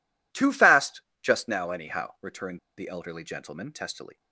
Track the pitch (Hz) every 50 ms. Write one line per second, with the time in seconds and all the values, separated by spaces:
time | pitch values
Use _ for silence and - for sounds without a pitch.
0 | _ _ _ _ _ _ _ - 262 277 - - 220 180 156 139 - - - -
1 | _ _ _ _ - - 117 - - - 107 95 87 87 90 87 80 82 - 87
2 | - - - _ - 95 - - 98 92 90 85 _ _ _ - 92 82 92 87
3 | 82 87 82 82 80 - 85 73 - - - 80 104 147 151 - 95 - - -
4 | - - - _ _ _